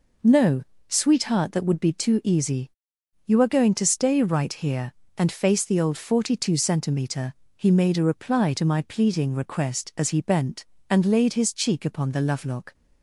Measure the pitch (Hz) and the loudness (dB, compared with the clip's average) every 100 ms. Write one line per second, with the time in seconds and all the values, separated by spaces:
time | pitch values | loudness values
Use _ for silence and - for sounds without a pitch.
0 | _ _ 220 285 214 135 - - _ - | _ _ 4 6 4 0 -6 -20 _ -2
1 | 285 302 - 220 170 185 180 170 170 165 | 2 2 2 -2 0 -2 -2 0 0 0
2 | - 220 202 170 143 131 131 _ _ _ | 0 0 2 0 0 -4 -6 _ _ _
3 | _ _ - 220 247 285 233 196 190 - | _ _ 0 2 4 4 2 2 -2 0
4 | 254 285 208 160 143 - 151 131 123 _ | 0 2 0 0 -2 -4 -4 -4 -6 _
5 | - - 175 - 190 202 - 185 160 151 | -18 -2 -2 2 0 0 0 0 0 -2
6 | - 233 226 240 - 160 - 165 151 139 | -2 -2 0 -4 0 -2 0 -2 -2 -4
7 | 131 139 131 - - _ 202 185 180 175 | -4 -6 -8 -10 -20 _ 2 4 4 2
8 | 160 160 - 254 180 135 160 156 - - | 0 -2 -2 0 0 0 0 0 -4 0
9 | 220 175 139 135 131 - 135 127 - - | 0 0 -2 -4 -6 -4 -4 -4 -10 -6
10 | 151 156 - 180 131 - - - _ 190 | -2 -2 0 -2 -2 -6 -20 -20 _ 0
11 | 185 220 240 233 226 - - 160 156 - | 2 2 2 0 -4 -2 -2 -2 -4 -4
12 | 135 135 143 143 135 123 - _ _ _ | -4 -2 -2 -2 -4 -8 -12 _ _ _